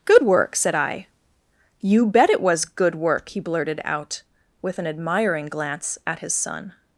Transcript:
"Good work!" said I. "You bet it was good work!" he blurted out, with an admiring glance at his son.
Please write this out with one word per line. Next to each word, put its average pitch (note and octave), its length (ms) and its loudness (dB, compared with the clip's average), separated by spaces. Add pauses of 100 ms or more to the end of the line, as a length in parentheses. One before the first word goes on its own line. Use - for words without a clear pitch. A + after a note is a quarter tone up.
"Good G4+ 180 8
work!" G3+ 340 2
said F3 200 -2
I. D3+ 320 -4 (720)
"You A3 260 4
bet A#3+ 220 4
it - 120 2
was E3+ 240 0
good F3 300 0
work!" D#3+ 340 -2
he G3+ 120 -8
blurted D#3 440 -6
out, - 380 -8 (380)
with - 180 -6
an F3 80 -6
admiring E3 600 -2
glance D3 600 -8
at E3 120 -6
his F3+ 140 -8
son. E3+ 400 -8 (240)